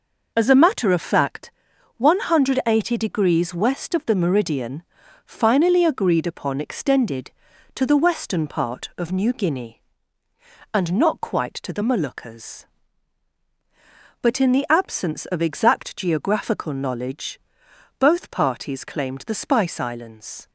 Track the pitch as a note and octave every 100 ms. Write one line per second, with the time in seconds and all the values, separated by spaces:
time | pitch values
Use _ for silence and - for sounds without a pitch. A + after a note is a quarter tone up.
0 | _ _ _ - A3 C4 E4+ A#4+ G#3+ F3+
1 | - G3 C#3 - - _ _ _ _ _
2 | B3+ F#4+ - D#4+ C4+ B3+ - A3 - A3+
3 | A3 - F#3 E3 E3+ F3 A3 C4+ - E4+
4 | - G3 E3+ G3+ F3 C#3+ A#2 C#3+ _ _
5 | - - _ - A3 C4+ F4 F4 E4+ C4
6 | F#3+ E3+ D#3+ - C#3 C3+ - - - C4+
7 | G#3+ C3 - _ _ _ _ - B3+ D4
8 | E4+ E4 - E3+ D3+ - A#2+ B2 - -
9 | E3 F#3 G#3+ B3 F#3 C3 A#2 _ _ _
10 | _ _ _ _ _ - - G3 E3+ F#3
11 | D#4+ - - E3+ B2 - - E3+ A3 A#3
12 | C#3 - A#2+ A2+ - - - _ _ _
13 | _ _ _ _ _ _ _ _ _ -
14 | - _ B3 B3+ C4 C4 - D#4+ F#4 -
15 | F3 D3+ - D#3+ E3 - A3 C4+ - -
16 | F3+ D#3 G3 G#3 - G#3+ E3+ C#3 C3+ A#2+
17 | B2+ C#3 - - _ _ _ - _ _
18 | C4+ F4 - - C#3+ A#2+ - C3+ - E3
19 | C3 C3+ - G#3+ - B3+ F3+ - B2 A#2+
20 | A#2 A2 - - -